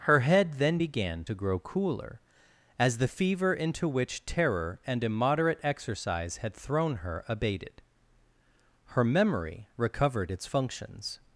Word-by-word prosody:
Her 150 -2 +8
head 170 +3 +5
then 150 +5 +3
began 110 - -2
to 100 - -5
grow 95 -2 -1
cooler, 185 - -4 0.6
as 120 -1 +4
the 130 - +4
fever 190 +3 +1
into 165 +1 -1
which 130 -3 -2
terror 95 - 0
and 125 -2 -2
immoderate 135 +9 +2
exercise 95 - -3
had 110 -4 -6
thrown 150 +6 -1
her 85 -3 -7
abated, 110 -3 -4 1.1
her 125 - +3
memory 115 - +2
recovered 115 -4 0
its 95 -1 -6
functions. 130 -4 -4
125 Hz, 130 wpm, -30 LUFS, 100-160 Hz, 1.1 s, Her